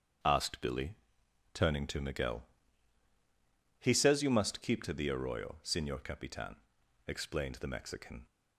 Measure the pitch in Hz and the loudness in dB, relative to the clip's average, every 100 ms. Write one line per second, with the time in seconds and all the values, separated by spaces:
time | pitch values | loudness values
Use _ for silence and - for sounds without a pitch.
0 | _ _ 78 71 - - 62 62 73 107 | _ _ 2 4 2 -4 -2 -2 -4 -8
1 | _ _ _ _ _ - 85 73 71 - | _ _ _ _ _ 2 2 2 -2 -4
2 | 69 64 62 57 - _ _ _ _ _ | -4 -2 -2 -4 -10 _ _ _ _ _
3 | _ _ _ _ _ _ _ _ 127 120 | _ _ _ _ _ _ _ _ 4 6
4 | 143 143 143 117 98 - - 113 - 73 | 6 6 4 4 2 -4 -2 0 0 -2
5 | 71 65 65 58 50 - - 87 71 69 | 0 0 -2 -4 -6 -10 -4 -2 -2 -6
6 | - 76 - - 50 - _ _ _ _ | -8 -8 -8 -8 -10 -12 _ _ _ _
7 | - 80 - 78 69 62 71 60 - - | -8 -6 -4 -4 -4 -6 -6 -6 -8 -12
8 | - 60 58 _ _ | -10 -14 -16 _ _